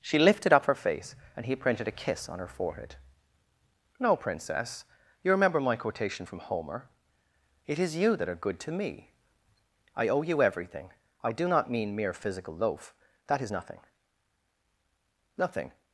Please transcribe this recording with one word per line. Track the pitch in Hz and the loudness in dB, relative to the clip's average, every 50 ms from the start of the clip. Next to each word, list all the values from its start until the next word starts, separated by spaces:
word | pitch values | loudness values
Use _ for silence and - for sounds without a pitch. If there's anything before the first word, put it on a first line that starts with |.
She | - - - 151 | -4 2 4 8
lifted | 156 190 214 - - 185 | 8 8 6 6 6 6
up | 160 139 - | 6 6 6
her | - 135 | 4 0
face | - - - 78 - - - - - - - - | 2 0 -2 -2 -2 -6 -14 -18 -18 -20 -14 -12
and | - 113 | -8 -4
he | 117 135 | -4 -4
printed | 135 - 131 117 101 113 107 | 0 0 0 0 0 -2 -6
a | |
kiss | - - - 131 - - - - | -6 -4 -4 -4 -4 -4 -6 -10
on | 85 90 | -8 -8
her | 90 87 | -10 -10
forehead. | - - 92 85 - 64 57 - - - - - _ _ _ _ _ _ _ _ _ _ _ _ _ _ _ _ _ _ | -6 -4 -4 -4 -4 -8 -14 -14 -16 -20 -20 -20 _ _ _ _ _ _ _ _ _ _ _ _ _ _ _ _ _ _
"No, | 254 233 185 | 4 4 4
princess; | - - - 87 80 - - 80 76 117 - - - - _ _ _ _ _ _ _ | 4 2 -4 -4 -4 -6 -4 -4 -4 -4 -4 -10 -14 -16 _ _ _ _ _ _ _
you | _ 185 | _ 2
remember | 190 190 196 185 160 151 | 4 6 4 4 4 2
my | 135 127 113 | 2 2 0
quotation | - - 110 - - 110 98 - - 92 | 0 -2 -6 -2 -2 -4 -4 -2 -6 -10
from | - - 85 | -10 -10 -12
Homer. | - - 104 85 80 71 85 123 - - _ _ _ _ _ _ _ _ _ _ _ _ _ _ _ | -8 -6 -6 -6 -6 -6 -10 -10 -10 -14 _ _ _ _ _ _ _ _ _ _ _ _ _ _ _
It | - 147 151 | -6 -2 -2
is | 185 170 156 | -2 -2 0
you | 165 196 226 220 | 2 2 2 2
that | 143 85 82 | 0 -2 -4
are | 87 | -4
good | 82 - 101 90 - | -4 -4 -4 -4 -4
to | - - | -8 -8
me. | 160 190 208 127 73 - - _ _ _ _ _ _ _ _ _ _ _ _ _ _ _ _ _ _ | -6 -4 -6 -6 -8 -10 -16 _ _ _ _ _ _ _ _ _ _ _ _ _ _ _ _ _ _
I | - 117 104 | -2 0 2
owe | 117 143 | 2 0
you | 156 165 170 143 127 | 2 0 4 6 6
everything | 101 - 90 87 - - 78 85 - - _ _ _ _ _ - | 4 4 0 -10 -8 -10 -14 -14 -14 -20 _ _ _ _ _ -4
I | 117 113 | -4 -2
do | 117 175 180 | 0 0 4
not | 180 151 - 123 | 4 2 2 2
mean | 120 113 107 104 101 | -2 -2 -2 -2 -2
mere | 104 107 95 87 | -2 -2 -2 -4
physical | - - 104 95 92 90 - 78 | -4 -6 -6 -6 -6 -8 -10 -4
loaf | 82 110 107 73 - - - _ _ _ _ _ _ _ | 0 0 0 0 -4 -12 -20 _ _ _ _ _ _ _
that | - 143 135 | -4 -4 -2
is | 131 101 | -2 -4
nothing | 104 90 - - - - - _ _ _ _ _ _ _ _ _ _ _ _ _ _ _ _ _ _ _ _ _ _ _ _ _ _ _ _ _ _ | -6 -6 -6 -10 -16 -18 -18 _ _ _ _ _ _ _ _ _ _ _ _ _ _ _ _ _ _ _ _ _ _ _ _ _ _ _ _ _ _
nothing." | - - - - 95 67 62 - _ _ _ | -2 -2 0 0 -6 -6 -6 -12 _ _ _